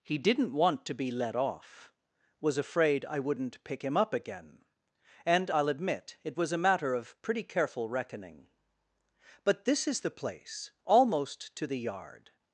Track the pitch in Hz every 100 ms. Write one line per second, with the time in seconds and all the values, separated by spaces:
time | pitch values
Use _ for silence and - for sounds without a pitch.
0 | - 151 165 247 214 139 180 147 - 135
1 | 131 123 117 117 135 82 - - - _
2 | _ _ _ _ 156 139 139 175 156 139
3 | - 147 135 131 127 - - 135 135 156
4 | 214 123 - 92 80 67 _ _ _ _
5 | _ - - 175 185 160 147 139 185 110
6 | - - 160 139 165 170 185 190 143 123
7 | 117 - - 226 - 180 151 131 113 127
8 | 120 110 92 78 95 _ _ _ _ _
9 | _ _ - - - 196 - 285 - 254
10 | 160 - 127 90 - - - _ - 220
11 | 254 156 139 - - - 151 131 113 98
12 | 82 57 _ _ _